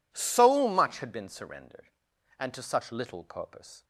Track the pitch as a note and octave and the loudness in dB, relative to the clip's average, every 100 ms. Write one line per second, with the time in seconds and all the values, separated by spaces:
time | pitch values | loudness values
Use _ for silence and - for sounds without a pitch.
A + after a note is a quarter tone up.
0 | _ - - - A#3+ C#4+ B3 F#3 C#3 - | _ -8 -2 6 8 8 2 2 2 -2
1 | B2 A2+ F#2+ - E2+ C#2+ C2 - _ _ | -10 -10 -12 -14 -14 -14 -18 -20 _ _
2 | _ _ _ - C3 B2+ - C3+ - A#2 | _ _ _ -8 -8 -8 -4 -4 -4 -8
3 | A#2+ F2+ E2 F2 E2+ - - - | -8 -10 -12 -12 -12 -14 -20 -20